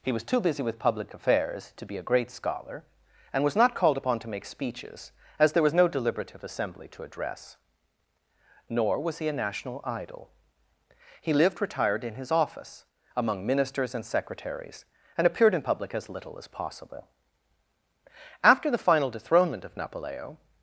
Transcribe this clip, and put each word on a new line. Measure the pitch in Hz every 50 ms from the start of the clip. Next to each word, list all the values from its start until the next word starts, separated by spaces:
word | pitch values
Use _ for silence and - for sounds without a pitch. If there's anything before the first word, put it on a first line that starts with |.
| _
He | 135
was | 120 110 -
too | - 254 247
busy | 175 175 147 - 131
with | 117 113 -
public | - 123 110 107 107 - -
affairs | - - 127 120 95 82 80 90 98 - - _
to | - -
be | - 101
a | 95 90
great | - 120 127 120 -
scholar, | - - - 90 76 60 60 - 107 151 - _ _ _ _ _ _ _ _ _
and | - 131 143
was | 147 143
not | 202 233 247 -
called | - 185 160 139
upon | 139 - 131 120 117
to | - 117
make | 107 101 -
speeches, | - - - 143 123 117 - - - - - - - _ _ - - - -
as | 151 156 156
there | 170
was | 156 151 156
no | 175 180 170
deliberative | - 139 117 120 104 110 98 - - - -
assembly | 95 - - 110 95 87 - 78 -
to | - -
address. | 80 73 - 85 80 64 50 - - - - _ _ _ _ _ _ _ _ _ _ _ _ _ _ _ _ _ _ _ _ _ _ _
Nor | 117 117 110 104 95 120
was | 156 170 147 -
he | 160 156
a |
national | 147 135 110 104 101 - - 135 123 135 -
idol. | 127 120 107 90 - - - - _ _ _ _ _ _ _ _ _ _ _ _ _ _ _ - - - -
He | _ 165 147
lived | 143 160 190 190 -
retired | 208 185 - 135 120 104 101 113 123
in | 117 107
his | 127 131 127
office, | 165 165 151 - - - - - - - _ _ _ _ _ _ _
among | 123 117 113 101 95 95
ministers | 113 135 139 135 127 - - 131 120 -
and | 117 107
secretaries, | - - 104 - - 95 - - 90 73 73 82 - - - - _ _ _ _ _ _
and | - 165
appeared | 170 170 - 226 214 190
in | 156
public | 127 131 104 - 101 - -
as | 110 - -
little | 92 92 - 82 -
as | - -
possible. | - - - 85 82 - - - - - 58 - _ _ _ _ _ _ _ _ _ _ _ _ _ _ _ _ _ _ _ _ - - - - - - _
After | - 202 262 262 - 302
the | 240
final | - - 185 165 156 143 127
dethronement | 113 110 - - 165 175 185 170 120 95 -
of | 90 -
Napoleo | - - - - 85 76 71 69 64 - 127 156 _ _ _ _ _